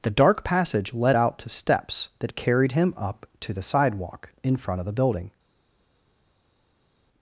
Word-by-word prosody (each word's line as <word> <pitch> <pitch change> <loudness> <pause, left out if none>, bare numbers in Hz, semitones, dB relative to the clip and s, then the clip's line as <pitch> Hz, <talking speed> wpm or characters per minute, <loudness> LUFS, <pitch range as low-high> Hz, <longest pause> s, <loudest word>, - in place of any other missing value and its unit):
The 115 - 0
dark 135 - +5
passage 140 - 0
led 125 +3 +4
out 115 -1 +2
to - - -9
steps, - - 0
that - - -6
carried 125 +1 +2
him 175 +3 +2
up 105 +1 -8
to 110 - -6
the 95 -1 -7
sidewalk, 105 -9 -1
in 130 0 +2
front 100 -8 -5
of 90 - -7
the 105 - -5
building. 110 -6 -1
120 Hz, 160 wpm, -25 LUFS, 100-135 Hz, -, dark